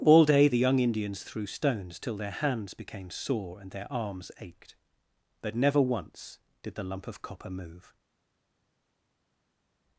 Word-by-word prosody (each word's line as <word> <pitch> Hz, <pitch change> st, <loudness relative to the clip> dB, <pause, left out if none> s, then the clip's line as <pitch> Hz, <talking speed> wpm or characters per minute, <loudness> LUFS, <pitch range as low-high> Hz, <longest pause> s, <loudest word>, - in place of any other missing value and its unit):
All 160 Hz, +1 st, +11 dB
day 145 Hz, -1 st, +8 dB
the 125 Hz, -, +2 dB
young 130 Hz, +2 st, +4 dB
Indians 110 Hz, -5 st, -1 dB
threw 110 Hz, -, -6 dB
stones 100 Hz, -, -2 dB
till 115 Hz, -3 st, -5 dB
their 100 Hz, -1 st, -5 dB
hands 120 Hz, -10 st, -2 dB
became 95 Hz, -4 st, -11 dB
sore 100 Hz, -5 st, -4 dB
and 95 Hz, -, -13 dB
their 100 Hz, +1 st, -8 dB
arms 100 Hz, -6 st, -5 dB
ached, 90 Hz, -1 st, -16 dB, 0.7 s
but 105 Hz, +1 st, -4 dB
never 140 Hz, +4 st, +4 dB
once 125 Hz, -, -2 dB, 0.2 s
did -, -, -8 dB
the -, -, -6 dB
lump 95 Hz, 0 st, -7 dB
of -, -, -10 dB
copper -, -, -11 dB
move. 90 Hz, -1 st, -11 dB
105 Hz, 150 wpm, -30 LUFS, 95-130 Hz, 0.7 s, All